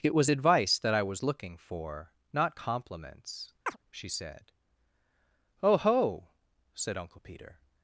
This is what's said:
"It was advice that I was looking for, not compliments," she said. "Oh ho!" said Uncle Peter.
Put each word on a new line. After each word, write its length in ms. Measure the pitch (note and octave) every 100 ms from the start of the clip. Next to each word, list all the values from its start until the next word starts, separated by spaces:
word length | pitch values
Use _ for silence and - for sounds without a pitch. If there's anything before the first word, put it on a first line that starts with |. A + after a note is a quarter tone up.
"It 120 | D3+
was 160 | D#3 C#3
advice 500 | C#3+ D3+ E3+ G2 -
that 140 | A2+
I 100 | A2
was 240 | G2 F#2+ C3
looking 300 | C#3+ F#2 F2
for, 560 | - F2 D#2+ D2+ D#2+ _ _
not 240 | C#3+ E3 -
compliments," 960 | - A#2+ - E2+ D2 - - - - _ - - _
she 200 | - F#2
said. 420 | - E2 - _ _ _ _ _ _ _ _ _ _ _ _
"Oh 160 | G3 G3+
ho!" 500 | G#3 B3 D3+ F2 - _ _ _ _
said 240 | - - F#2
Uncle 240 | F2 -
Peter. 380 | - - - - _ _